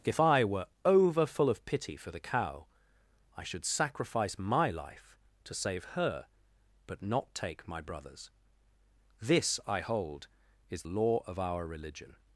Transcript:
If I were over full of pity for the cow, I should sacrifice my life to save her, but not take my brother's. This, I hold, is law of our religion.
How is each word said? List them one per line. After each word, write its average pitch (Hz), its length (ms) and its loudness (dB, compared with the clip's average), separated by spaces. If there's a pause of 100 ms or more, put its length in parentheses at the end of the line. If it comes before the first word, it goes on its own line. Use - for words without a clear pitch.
If - 160 0
I 151 240 6
were 98 220 0 (180)
over 175 420 6
full 143 240 2
of 113 160 0
pity 98 300 -4
for 71 140 -12
the 85 100 -10
cow, 80 460 -2 (720)
I - 60 -6
should - 220 -8
sacrifice 123 720 -2
my 120 340 2
life - 440 -12 (280)
to - 100 -12
save 95 400 -4
her, 120 320 -2 (640)
but - 160 -10
not 110 320 -2
take - 320 -8
my 82 140 -8
brother's. 73 500 -12 (920)
This, 135 460 2
I 95 140 0
hold, 82 460 -4 (420)
is 90 160 -8
law 110 400 2
of 90 120 -8
our 87 280 -2
religion. 78 500 -12 (200)